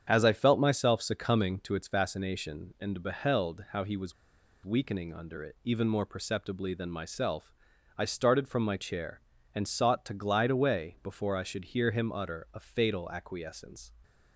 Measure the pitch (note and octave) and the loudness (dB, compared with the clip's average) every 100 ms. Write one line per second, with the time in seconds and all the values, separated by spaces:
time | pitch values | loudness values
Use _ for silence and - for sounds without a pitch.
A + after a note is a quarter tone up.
0 | - A2+ A2+ G#2 C#3 A#2 C#3 C3+ B2 A2+ | 4 6 6 8 6 6 4 4 4 2
1 | - G#2+ - A#2 F#2+ F#2+ - G2 - G2+ | 0 -2 2 4 4 -2 -2 -4 0 0
2 | F#2 G2 F#2+ F#2 D#2 D2+ F2+ - G2+ F#2 | 0 -2 -4 -4 -6 -8 -12 -8 -6 -4
3 | F2+ - C#3+ B2+ E2+ E2 - G#2 G2+ G2+ | -6 -2 0 2 0 -6 -6 -4 -2 -4
4 | F#2 - _ _ _ _ F#2 A#2+ C#3 G2 | -6 -12 _ _ _ _ -2 -2 0 -4
5 | E2+ D#2+ E2 D#2+ D2 - A#2+ A#2 A2+ G#2+ | -4 -10 -12 -10 -12 -8 -4 0 2 2
6 | G2 F#2+ - G#2+ - F#2+ F#2+ F2+ F2+ E2 | -2 -6 -4 -4 -4 -6 -4 -4 -6 -6
7 | E2 - A#2+ D#2 - _ _ _ _ - | -8 -4 -2 -2 -10 _ _ _ _ -4
8 | G#2+ - B2 C3 C3 B2 G#2+ G2 - F2+ | -4 2 4 4 2 -2 0 -2 -4 -6
9 | D#2+ - _ _ _ G#2+ G2+ - A#2+ A#2+ | -6 -12 _ _ _ -4 -4 2 2 2
10 | - G2+ G2+ G2+ A#2+ C3 C#3 G2 D#2+ - | -4 -6 0 2 2 2 2 0 -4 -10
11 | G2 - G2+ F#2+ F2+ G2 F2+ B2 A#2+ A2+ | -12 -4 -2 -2 -4 -8 -4 2 2 2
12 | A2+ - F2+ E2 - - - - A2+ G2 | -2 -4 -6 -8 -12 -16 -6 0 0 0
13 | E2+ F2 - F2+ D#2 - D2 - - - | -6 -10 -8 -8 -8 -12 -16 -18 -18 -20
14 | - _ _ | -20 _ _